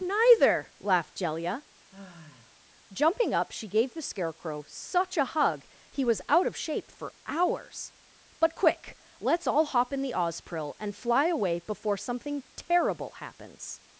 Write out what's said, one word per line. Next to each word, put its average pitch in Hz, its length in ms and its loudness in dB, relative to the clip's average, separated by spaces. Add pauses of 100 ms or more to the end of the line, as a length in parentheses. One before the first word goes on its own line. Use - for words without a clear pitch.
"Neither," 370 760 4
laughed 180 360 -2
Jellia. 170 460 -2 (1300)
Jumping 311 420 2
up 226 160 0
she - 180 -10
gave 220 280 0
the 320 80 -8
Scarecrow 160 640 -6
such - 500 -2
a 277 80 2
hug 190 400 0 (240)
he 269 160 -2
was 226 240 2
out 339 160 4
of 190 100 -4
shape - 360 -6
for - 240 -12 (100)
hours. 254 680 -4 (480)
"But 320 140 4
quick! - 420 2 (240)
Let's 247 280 0
all 285 180 2
hop 254 260 0
in 269 120 -2
the 269 100 -4
Ozpril 165 680 -4
and 208 160 -6
fly 240 300 2
away 208 320 0
before 202 400 -2
something 262 460 -6 (120)
terrible 226 580 0
happens." - 680 -14 (180)